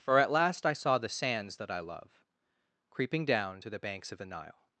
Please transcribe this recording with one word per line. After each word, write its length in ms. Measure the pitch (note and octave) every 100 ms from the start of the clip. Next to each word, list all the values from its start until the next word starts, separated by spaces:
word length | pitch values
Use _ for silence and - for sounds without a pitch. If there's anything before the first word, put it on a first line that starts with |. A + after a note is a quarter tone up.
For 160 | - C3+
at 140 | C3
last 340 | D3+ F3 F3+
I 80 | D#3
saw 240 | D3 C#3+ B2+
the 120 | A2
sands 480 | - C3+ A#2 G2+ -
that 120 | G#2
I 100 | F2+
love 460 | E2+ E2 - _ _ _ _ _ _ _ _
creeping 340 | - C3 E3
down 380 | C#3+ A2+ F#2+ F#2+
to 100 | G#2+
the 100 | G2+
banks 340 | G#2 G2 -
of 80 | F#2+
the 80 | F#2+
Nile. 400 | F2 D#2 - _ _